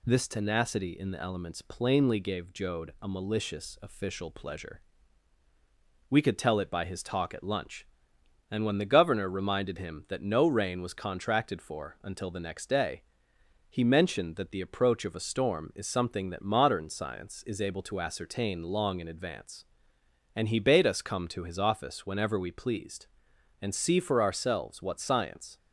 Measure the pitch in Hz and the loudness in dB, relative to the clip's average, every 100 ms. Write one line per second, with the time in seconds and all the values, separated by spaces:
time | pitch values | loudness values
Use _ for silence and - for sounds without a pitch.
0 | - 123 - 113 101 110 117 107 92 82 | 4 2 2 -2 0 2 2 -2 -4 -6
1 | 95 92 92 92 85 - - - 123 139 | -6 -4 -6 -6 -8 -10 -14 -2 4 6
2 | 135 107 95 92 87 - 95 85 80 - | 6 4 0 -4 -6 -6 -4 -4 -8 -8
3 | 101 95 95 110 - 78 - - 107 - | -6 -4 -2 -2 -2 -8 -10 -14 -16 -6
4 | 98 - 82 - 73 76 - - _ _ | -6 -4 -10 -10 -10 -10 -12 -16 _ _
5 | _ _ _ _ _ _ _ _ _ _ | _ _ _ _ _ _ _ _ _ _
6 | _ 139 143 104 120 107 92 85 85 90 | _ 4 4 2 2 2 0 -2 -4 -6
7 | - 98 87 - 95 104 - - - _ | -4 -2 -2 -6 -4 -4 -6 -16 -18 _
8 | _ _ _ _ _ 107 107 101 104 139 | _ _ _ _ _ -2 0 0 6 6
9 | 170 110 95 95 98 98 98 87 90 78 | 6 2 0 -2 0 0 -2 -6 -8 -10
10 | - 95 101 113 165 120 95 90 90 - | -8 -6 0 4 6 4 2 -2 -6 -6
11 | 104 92 - 110 - 92 - 78 73 - | -6 -4 0 0 0 -10 -8 -10 -10 -12
12 | 101 92 95 87 82 80 - 139 101 64 | -12 -6 -6 -6 -8 -10 -2 0 0 -4
13 | _ _ _ _ _ _ _ - 120 139 | _ _ _ _ _ _ _ 2 6 6
14 | 180 - 85 82 92 95 90 - 123 113 | 6 0 -4 -6 -6 -6 -6 2 4 4
15 | 95 85 - - 127 82 78 - 98 127 | -2 -6 -6 0 0 -2 -6 -10 -4 0
16 | 123 104 92 85 101 110 139 95 78 - | 0 -2 -4 -6 2 6 6 4 -4 -8
17 | 71 53 - - - 101 98 95 - 95 | -8 -10 -14 -14 -10 -4 -2 -4 -6 -4
18 | 85 - 85 - 113 87 82 101 104 90 | -4 -6 -8 -2 -2 -2 -2 0 0 -2
19 | 82 82 87 60 - - _ _ _ _ | -6 -8 -10 -10 -14 -18 _ _ _ _
20 | _ _ _ - 110 113 107 165 151 - | _ _ _ -4 0 4 6 8 6 0
21 | - 98 87 - 85 85 104 113 65 - | -4 -4 -4 -6 -6 0 0 0 -6 -10
22 | - 98 107 104 90 - 123 113 - - | -6 -2 0 0 -2 -4 -4 -4 -6 -16
23 | - _ _ _ _ _ 98 - - 180 | -18 _ _ _ _ _ -6 -2 2 2
24 | 175 127 101 92 127 104 58 - 92 - | 4 4 4 2 0 0 -2 -6 -6 -4
25 | - 127 90 - - - _ | 0 0 0 -8 -18 -20 _